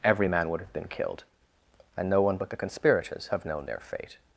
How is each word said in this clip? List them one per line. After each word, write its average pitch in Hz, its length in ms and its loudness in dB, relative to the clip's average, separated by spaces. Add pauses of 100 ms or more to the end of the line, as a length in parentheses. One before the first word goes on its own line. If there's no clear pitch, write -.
Every 104 240 6
man 85 220 2
would 82 140 -4
have - 100 -16
been - 160 -8
killed, - 380 -6 (720)
and 92 100 -2
no 98 140 6
one 98 160 4
but 95 120 -6
the 113 60 -6
conspirators - 800 0
have 92 140 -4
known 76 200 -4
their 53 160 -8
fate. - 360 -12 (180)